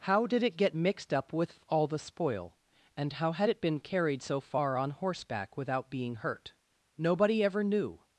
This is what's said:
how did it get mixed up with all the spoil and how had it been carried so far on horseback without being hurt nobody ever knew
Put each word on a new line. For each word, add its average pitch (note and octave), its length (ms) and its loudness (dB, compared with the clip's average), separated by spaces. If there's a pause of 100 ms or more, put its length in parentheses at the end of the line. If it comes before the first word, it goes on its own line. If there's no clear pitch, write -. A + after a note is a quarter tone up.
how G#3 200 4
did A#3+ 160 2
it G#3 160 0
get F#3+ 160 4
mixed E3+ 400 0
up C3+ 180 -2
with E3 380 -2
all D#3 180 4
the D3+ 120 -4
spoil G2 580 -4 (400)
and C#3+ 160 -2
how D#3+ 180 0
had G3+ 180 2
it - 140 0
been D#3 180 0
carried D#3 420 0
so C#3 180 -2
far C#3 360 0
on C3+ 140 0
horseback C#3 680 -6
without C3 340 -4
being B2 260 -4
hurt - 380 -8 (440)
nobody G3+ 460 2
ever G3+ 200 0
knew G3 360 0 (180)